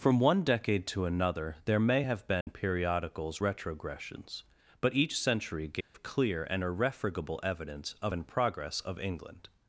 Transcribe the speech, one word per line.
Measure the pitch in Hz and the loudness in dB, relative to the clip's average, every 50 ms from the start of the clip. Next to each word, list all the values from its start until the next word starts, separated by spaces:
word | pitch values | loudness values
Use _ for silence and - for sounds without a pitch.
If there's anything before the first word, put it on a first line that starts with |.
From | - 139 127 120 | 6 6 6 8
one | 123 143 175 196 165 | 6 6 6 4 4
decade | 143 120 107 - - 104 98 90 | 4 2 4 4 2 2 2 2
to | - - 98 92 | -2 -2 0 0
another | 87 87 90 92 90 85 82 78 80 78 - - | 2 2 2 2 2 2 0 -4 -6 -6 -4 0
there | - 107 107 | 2 4 4
may | 110 117 127 135 | 6 4 4 2
have | 143 127 120 101 - | 2 0 -2 -4 -2
been | - 95 90 - - | -2 -2 -2 -2 -4
periodicals | - - - 95 92 90 87 85 87 87 82 80 - - 78 80 80 - | -8 -4 -2 0 0 2 2 2 2 0 -2 -4 -6 -6 -6 -6 -2 0
retrogressions, | 101 101 98 - - 92 80 78 - 76 71 71 - - - - - - - - - _ - _ _ _ - _ | 0 0 0 -2 -6 -8 -8 -6 -8 -8 -8 -8 -10 -12 -12 -14 -14 -14 -14 -14 -16 _ -20 _ _ _ -6 _
but | - 127 123 | 0 2 4
each | 135 151 151 - | 2 0 2 -2
century | - - 131 117 107 - - 87 80 80 | -2 2 2 2 2 0 -4 -6 -6 -6
gave | 76 - - - _ - - - | -4 -6 -8 -8 _ -18 -16 -14
clear | - - - 131 110 90 80 80 | -4 0 2 2 2 2 -2 -2
and | - 95 95 | -2 -2 0
irrefragable | 92 90 90 90 120 135 131 - - 104 82 90 78 73 80 - | 0 0 0 0 0 -2 0 -2 -4 -4 -2 -4 -4 -4 -6 -4
evidence | - 95 92 80 80 73 73 73 71 - - - | -2 -4 -4 -4 -6 -10 -10 -10 -10 -12 -10 -4
of | - 107 | -4 -2
an | 98 90 78 | -2 -2 -4
progress | - - 127 123 117 95 - 73 76 - - | -4 -2 0 0 0 0 -4 -8 -6 -6 -6
of | - 95 92 85 | -6 -6 -6 -4
England. | - 98 90 78 80 80 - - - - _ _ _ | -4 -4 -4 -6 -10 -14 -16 -18 -20 -20 _ _ _